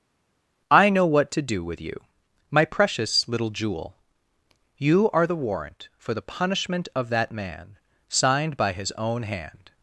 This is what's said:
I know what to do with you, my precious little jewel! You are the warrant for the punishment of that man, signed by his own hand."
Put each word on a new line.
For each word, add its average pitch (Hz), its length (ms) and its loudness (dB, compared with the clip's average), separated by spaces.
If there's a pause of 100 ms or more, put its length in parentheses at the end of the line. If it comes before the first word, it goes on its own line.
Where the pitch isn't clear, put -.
(680)
I 185 200 8
know 190 160 4
what 147 260 2
to 156 100 -2
do 107 220 -4
with 82 160 -6
you, - 240 -10 (460)
my 151 140 4
precious - 640 0
little 113 220 -2
jewel! 98 460 -4 (800)
You 175 340 4
are 165 140 2
the 175 100 -4
warrant 98 520 -6 (100)
for - 160 -6
the 107 80 -4
punishment 180 760 -4
of 123 140 -4
that 113 220 0
man, 95 460 -10 (300)
signed 139 480 0
by 101 160 0
his 98 200 -6
own 117 320 -4
hand." 101 480 -10 (100)